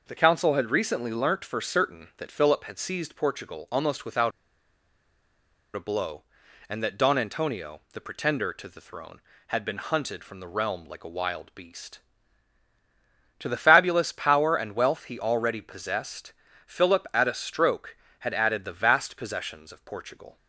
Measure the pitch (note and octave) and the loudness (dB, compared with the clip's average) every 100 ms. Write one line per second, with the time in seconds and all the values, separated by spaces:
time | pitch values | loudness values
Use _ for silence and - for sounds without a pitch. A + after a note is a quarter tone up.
0 | - - D#3+ E3 E3+ C#3+ A2+ C#3+ A3 D3+ | -16 4 6 6 4 4 2 0 0 -2
1 | A#2+ A2+ C#3 F#3+ - A#2+ - F3+ - E2 | -2 0 0 0 -4 -6 0 0 0 -4
2 | D#2+ - - - D3 C#3+ - G2+ - F#3 | -18 -14 -14 2 4 4 0 -10 -6 -6
3 | D#3 - D3 C3+ G2+ E2 D#2 B2+ D3+ C3+ | -6 -2 -2 -2 -10 -10 -4 -2 0 -4
4 | A2+ B2 A#2 - _ _ _ _ _ _ | -4 0 0 -2 _ _ _ _ _ _
5 | _ _ _ _ _ _ _ G#2 G2 G#2 | _ _ _ _ _ _ _ -8 -2 -2
6 | F2 D2 _ _ - - - A2 A2 G2 | -2 -8 _ _ -20 -20 -10 -4 -4 2
7 | C3 C#3 A2 - D#3 G#2+ D2+ D#2 _ - | 2 2 0 -2 -4 -4 -8 -14 _ -14
8 | - - D3 C#3+ G2 - F#2+ - - F2 | -12 -2 -2 0 -4 -6 -14 -16 -16 -14
9 | E2 E2+ _ _ _ A#2 G#2 G2+ - D#3+ | -14 -18 _ _ _ -4 -4 -8 -4 -4
10 | C3 F#2 - F#2+ F2+ F#2+ A2 F2+ D#2+ E2 | -4 -10 -12 -14 -6 -2 -2 -4 -10 -14
11 | E2+ F2 F2+ E2 C#2+ - E2+ - - - | -8 -4 -2 -4 -10 -18 -16 -16 -18 -20
12 | _ _ _ _ _ _ _ _ _ _ | _ _ _ _ _ _ _ _ _ _
13 | _ _ _ _ C3 A#2+ - E3 F3+ E3+ | _ _ _ _ -6 2 8 8 8 0
14 | D#3+ - D3 C#3+ D#3 E3 A2 G2+ B2+ D#3+ | 0 -2 2 4 4 0 -2 2 2 2
15 | - A#2+ A2 A#2 A#2 A2+ - G2 F#2 G2+ | -8 -4 0 2 0 -4 -12 -12 -4 -4
16 | C3+ - - _ _ - _ - F3+ F#3+ | -4 -14 -18 _ _ -20 _ 2 4 4
17 | - A#2 B2 - - - D#3+ G2+ - - | 2 0 2 0 -8 2 2 2 -8 -20
18 | _ _ B2 G2+ A2 G#2+ F#2+ F2+ A2+ C3+ | _ _ -4 0 2 0 -6 2 4 4
19 | - - A2 G2 - D#2+ D#2 D#2 - G2+ | 0 -10 -8 -6 -8 -12 -18 -20 -12 -12
20 | - - - _ | -12 -18 -20 _